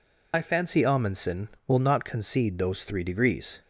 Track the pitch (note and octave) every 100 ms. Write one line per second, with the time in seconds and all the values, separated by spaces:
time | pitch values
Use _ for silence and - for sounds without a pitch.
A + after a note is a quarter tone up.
0 | _ _ _ E3 - E3+ F3 E3 B2 C#3
1 | G#2+ F#2+ - F2 G#2+ - - B2+ C3+ C#3+
2 | - A#2+ G#2 C3 A2+ F2+ F#2 F#2+ - G2+
3 | F2 F2+ B2 F2 - -